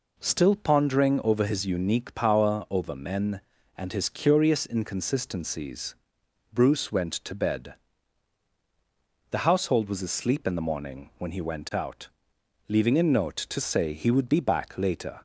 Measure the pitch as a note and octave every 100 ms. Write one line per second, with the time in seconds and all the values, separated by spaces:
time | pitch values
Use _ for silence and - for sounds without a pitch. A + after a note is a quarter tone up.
0 | _ _ - - F3+ G#3 - D3 C#3+ C3
1 | C#3 C3+ A2 G#2+ G#2 G2+ F#2+ F2+ F#2+ A#2
2 | B2 - A2+ G#2+ G#2+ G#2+ - F#2+ E2 C2+
3 | D2+ G2 G#2 G2 _ _ _ - F#2 G#2
4 | - - D3 D3+ D#3 D3+ - A#2 G#2+ F#2+
5 | - C3+ - F#2 D#2 - C#2 B1+ - -
6 | _ _ _ _ _ A2 B2+ D3 - G2+
7 | E2+ - - G#2 F#2 C2+ B1+ - _ _
8 | _ _ _ _ _ _ _ _ _ _
9 | _ _ _ G#2+ D3 F#3 - B2 G2+ F#2+
10 | F#2 - A#2 C#3+ F#2+ F2+ D#2+ D2+ C#2+ C2+
11 | C#2+ _ F2+ F2 E2 D#2 D2+ G2+ D2 -
12 | - _ _ _ _ _ - G#2+ G#2+ C#3+
13 | E3+ B2 D#2+ - - - - G#2+ E2 D#2+
14 | A#2 B2+ B2+ E3+ B2 D#2+ - - F#2+ E2+
15 | - -